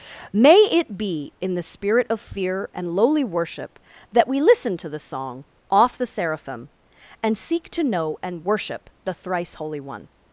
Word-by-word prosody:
May 315 - +9
it 325 - +1
be 175 -9 -5
in 185 0 -3
the 175 - -3
spirit 215 +8 +1
of 225 -1 -1
fear 190 -1 -5
and 175 -1 -6
lowly 275 +9 +3
worship 170 -8 -5 0.3
that 235 - +5
we 270 +2 -1
listen 280 - +4
to 160 - -10
the 155 0 -8
song 130 -1 -8 0.2
off 220 +6 +4
the 250 - -2
seraphim, 150 - -5 0.5
and 220 0 +1
seek 335 +9 0
to 335 - -2
know 170 - -2
and 175 -2 -9
worship 210 +3 -3 0.2
the 185 - -3
Thrice 175 -1 -4
Holy 155 -2 -8
One. 140 0 -13
185 Hz, 175 wpm, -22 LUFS, 160-240 Hz, 0.5 s, May